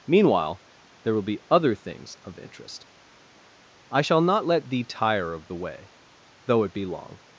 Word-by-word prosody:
Meanwhile, - - +4 0.4
there 110 - 0
will 110 - 0
be 105 +1 -5
other - - +5
things - - -14
of - - -16
interest. - - -16 1.0
I 135 - +3
shall 160 +2 +4
not 190 +6 +3
let 165 -6 +1
thee 125 -2 -2
tire 110 -7 -1
of 80 -1 -13
the 90 - -10
way, 90 +1 -11 0.6
though 120 -3 +3
it 100 - -6
be 100 -1 -6
long." 90 - -12
110 Hz, 170 wpm, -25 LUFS, 100-140 Hz, 1.0 s, other